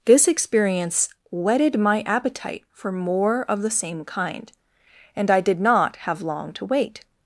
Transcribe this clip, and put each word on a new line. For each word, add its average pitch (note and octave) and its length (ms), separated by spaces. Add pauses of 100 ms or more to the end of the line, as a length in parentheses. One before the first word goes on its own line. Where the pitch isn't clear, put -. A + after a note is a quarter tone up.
This B3+ 220
experience G3 800 (200)
whetted A3+ 500
my G#3 280
appetite - 640
for - 200
more F#3 540
of G#3 160
the A3 80
same E3 340
kind, - 480 (640)
and G3+ 140
I F#3+ 120
did F3+ 200
not G3+ 360
have F3 260
long D3+ 300
to - 120
wait. B3+ 380 (220)